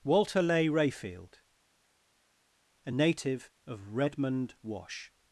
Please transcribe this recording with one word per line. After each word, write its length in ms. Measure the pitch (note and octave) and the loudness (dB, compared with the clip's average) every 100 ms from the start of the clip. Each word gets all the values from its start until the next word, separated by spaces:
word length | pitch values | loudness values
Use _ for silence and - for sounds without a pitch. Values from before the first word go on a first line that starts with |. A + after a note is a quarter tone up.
Walter 380 | C3+ F3+ G#3 G3 | 4 4 4 2
Leigh 260 | E3+ E3 D#3+ | 2 4 4
Rayfield, 760 | D#3 D3+ - G#2 F2+ F2+ - _ _ _ _ _ _ _ _ _ _ _ _ _ _ - | 2 0 -2 -12 -12 -18 -20 _ _ _ _ _ _ _ _ _ _ _ _ _ _ -6
a 60 | |
native 600 | B2+ D#3+ D#3+ C#3 C3 - _ - | 2 2 2 -2 -4 -8 _ -14
of 300 | A2+ G2+ A2+ | -12 -6 -2
Redmond, 580 | C#3+ C#3+ C3+ C3 B2 - | -2 0 -2 -2 -4 -8
Wash. 500 | A2 G2+ - - - _ _ | -10 -10 -10 -16 -16 _ _